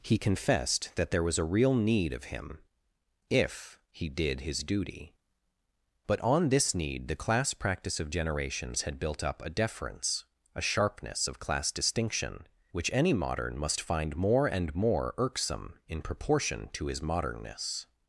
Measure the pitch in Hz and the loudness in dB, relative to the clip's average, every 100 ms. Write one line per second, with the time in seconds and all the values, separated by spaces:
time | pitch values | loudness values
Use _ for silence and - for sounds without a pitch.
0 | - 110 - 92 - 101 64 - - - | 2 2 4 2 4 2 2 -2 -2 -2
1 | 85 90 85 90 80 101 131 127 104 113 | 2 2 2 2 2 4 6 6 4 4
2 | 80 62 - 57 76 - _ _ _ _ | 2 -4 -8 -12 -10 -14 _ _ _ _
3 | _ _ _ 127 - - - - _ - | _ _ _ 2 2 -2 -14 -20 _ -6
4 | 82 69 76 67 71 67 73 101 92 - | -6 0 0 0 -4 -6 -2 -2 -2 -8
5 | 87 _ _ _ _ _ _ _ _ _ | -18 _ _ _ _ _ _ _ _ _
6 | - 104 113 151 160 139 - 92 76 65 | 0 2 4 4 6 4 4 2 -2 -2
7 | 65 78 - 113 139 - 101 92 98 - | -4 -4 2 2 0 -2 -2 -2 -4 -4
8 | 76 85 80 73 69 - 64 60 - 69 | -2 0 0 0 -2 -4 -4 -4 -4 -4
9 | 78 76 73 - - 80 110 - 58 50 | -4 -2 -4 -4 -6 0 -2 -2 -10 -4
10 | - - - _ _ - - - 104 - | -4 -4 -8 _ _ -6 -2 2 2 0
11 | 57 - - 67 - 71 69 - - - | -8 -4 -4 -4 -2 0 -2 0 0 0
12 | 113 - 57 50 - _ _ 87 - 127 | 0 -2 -4 -8 -16 _ _ -4 0 2
13 | 175 120 67 62 60 62 76 - - 82 | 4 2 0 -2 -4 -2 -2 -2 0 0
14 | 78 76 95 123 143 92 85 80 113 82 | 0 0 4 4 4 0 0 2 2 2
15 | 62 - 127 - - 55 50 - - 80 | 0 0 -2 -2 -4 -4 -8 -16 -8 -6
16 | - 76 - 147 - 57 52 - 73 65 | -4 -6 0 2 2 -4 -6 -4 -4 -2
17 | 78 85 65 57 55 - - - - _ | 0 0 0 -4 -10 -8 -8 -8 -10 _